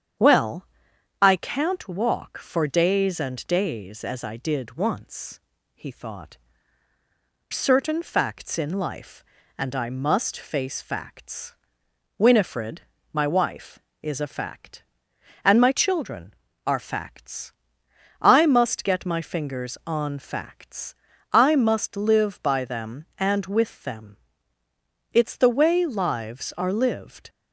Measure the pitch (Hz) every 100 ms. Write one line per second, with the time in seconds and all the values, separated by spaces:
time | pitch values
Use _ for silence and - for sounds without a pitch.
0 | _ _ 254 233 113 131 _ _ _ _
1 | _ _ 196 190 - 269 320 370 - 180
2 | 233 - - - - 170 151 170 175 196
3 | 196 170 135 127 - 175 202 113 95 107
4 | 104 123 113 117 165 147 120 127 214 110
5 | - - - - _ _ _ _ 139 -
6 | 113 98 76 - _ _ _ _ _ _
7 | _ _ _ _ _ - - 262 285 320
8 | - 190 127 - - - 147 196 156 90
9 | - - _ _ _ - 135 131 120 131
10 | 143 196 - - - 147 135 - - 107
11 | - - - - - _ _ _ _ _
12 | _ _ 220 240 - 127 110 160 _ _
13 | _ 151 147 180 135 78 - - _ _
14 | 151 131 147 - 104 - - - _ _
15 | _ _ _ - - 220 247 - - 359
16 | 226 98 92 _ _ _ - 131 - 113
17 | 85 - - - - _ _ _ _ _
18 | _ _ 185 262 320 247 240 - - 185
19 | 180 165 160 170 147 131 123 - - 160
20 | 147 143 - 123 - _ - - - _
21 | _ _ _ 208 269 302 220 220 - 202
22 | 214 220 208 190 139 135 127 120 110 127
23 | - - 190 202 185 208 226 - - 110
24 | 104 - _ _ _ _ _ _ _ _
25 | _ 226 233 - 240 233 320 349 349 208
26 | 175 120 110 127 - - 180 208 254 120
27 | - - - _ _